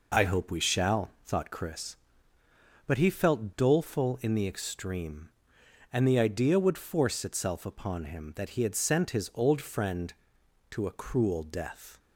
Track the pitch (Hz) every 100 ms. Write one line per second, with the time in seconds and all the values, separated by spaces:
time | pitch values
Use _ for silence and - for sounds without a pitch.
0 | _ 110 95 92 - 85 - - 92 107
1 | 90 _ - 90 - - 82 80 - -
2 | _ _ _ _ _ _ _ _ - 127
3 | 185 - 175 135 107 - 127 151 - -
4 | 127 127 113 110 98 - - - 92 92
5 | 82 76 78 _ _ _ - _ - 123
6 | 131 127 113 101 127 190 190 170 - 170
7 | 123 - 98 - 95 85 98 - 104 90
8 | 78 82 78 78 98 - 113 - - 156
9 | 180 113 90 - 123 147 - - 98 90
10 | 85 - _ _ _ _ _ - 98 -
11 | - 127 107 85 78 87 78 - - -
12 | _